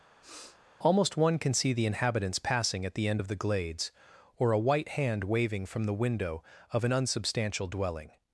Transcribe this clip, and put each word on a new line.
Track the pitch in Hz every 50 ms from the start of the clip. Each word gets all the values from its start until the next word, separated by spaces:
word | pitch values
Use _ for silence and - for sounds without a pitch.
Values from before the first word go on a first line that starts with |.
| _ - - - - - - - - - - - _ - - -
Almost | - 156 180 202 196 - -
one | 151 156 165 165
can | 151 - 143 120
see | - - 135 127
the | 117 110
inhabitants | 110 101 - 127 123 113 117 98 92 87 -
passing | - - 127 120 110 - - 95 92
at | 92 -
the | - 107
end | 104 104 107
of | 98
the | 92 104
glades, | 90 - 104 104 98 87 82 80 - - - _ _ - - - - - - _
or | _ 127 117 110
a | 107
white | 110 127 143 151 - -
hand | - - 143 123 110 104 95
waving | 92 110 117 120 110 107 98 95
from | - - 113 110
the | 104 104 101
window | 120 123 120 101 95 85 80 82 _ - - - - _
of | - 117 117
an | 120 127
unsubstantial | 131 131 123 - 113 98 - - 120 110 104 - - 98
dwelling. | 90 92 98 98 90 82 78 76 82 - _ _ _